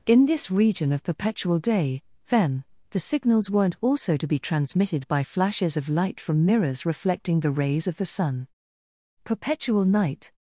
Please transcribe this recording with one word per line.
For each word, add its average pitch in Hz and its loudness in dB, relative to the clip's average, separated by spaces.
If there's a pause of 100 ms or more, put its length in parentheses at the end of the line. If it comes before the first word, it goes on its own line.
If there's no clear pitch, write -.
In 247 8
this 302 -2
region 190 2
of 143 -2
perpetual 175 -2
day, 156 0 (280)
then, 143 2 (260)
the 196 -4
signals 226 0
weren't 196 2
also 240 0
to 139 -2
be 147 -2
transmitted 156 -2
by 143 0
flashes 185 -2
of 143 -4
light 165 -2
from 156 0
mirrors 180 0
reflecting 170 -2
the 147 0
rays 143 -2
of 180 -4
the 196 -4
sun. 135 -4 (760)
Perpetual 226 -2
Night! 190 0 (160)